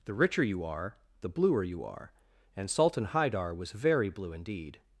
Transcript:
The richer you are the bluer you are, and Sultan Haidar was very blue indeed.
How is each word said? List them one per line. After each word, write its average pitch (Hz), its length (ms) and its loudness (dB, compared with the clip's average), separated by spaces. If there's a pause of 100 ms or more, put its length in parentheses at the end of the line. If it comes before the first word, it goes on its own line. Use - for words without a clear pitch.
The 110 80 -6
richer 165 300 4
you 95 200 0
are 82 320 -6 (260)
the 98 80 -4
bluer 160 340 4
you 87 200 -4
are, 50 280 -12 (440)
and 98 140 -4
Sultan 156 380 2
Haidar 101 480 0
was 87 160 -8
very 120 380 2
blue 87 240 -8
indeed. 85 480 -8 (200)